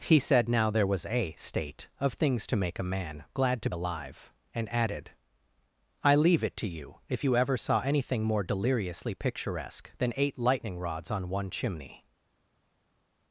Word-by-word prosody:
He 160 - +7
said 130 -5 +5
now 110 -2 +3
there 105 -2 +3
was 95 -4 0
a 110 -8 -1
state 75 -4 -4
of 140 -2 0
things 130 -8 +1
to - - +1
make 95 -4 -1
a 90 - -2
man 85 -5 -4
glad 125 -3 +2
to - - 0
alive; 85 -6 -6 0.2
and 115 -2 -3
added, 115 -3 -1 0.9
"I 145 0 +7
leave 165 +2 +5
it - - -2
to 110 - -1
you 80 -6 -9
if - - -3
you 130 -3 +3
ever 130 0 +3
saw - - +2
anything 135 -4 0
more 110 -2 +1
deliriously 100 -2 -1
picturesque - - -4
than 120 -1 0
eight 140 -1 0
lightning 120 -7 +1
rods 80 -2 -5
on 95 -4 -2
one 95 0 -3
chimney?" 80 - -5
110 Hz, 170 wpm, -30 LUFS, 90-125 Hz, 0.9 s, He